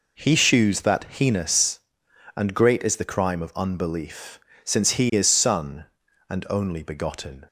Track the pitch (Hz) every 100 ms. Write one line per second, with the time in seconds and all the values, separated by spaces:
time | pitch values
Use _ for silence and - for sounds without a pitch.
0 | _ - 135 156 - 127 107 92 104 98
1 | - - 135 101 82 - - - _ _
2 | _ _ - - 101 95 117 123 110 -
3 | - - 92 87 82 - 95 90 87 82
4 | 76 - - - _ - - 113 98 -
5 | 123 110 92 - 127 95 71 69 80 _
6 | _ _ _ 92 - 101 98 82 78 73
7 | 80 - 78 67 69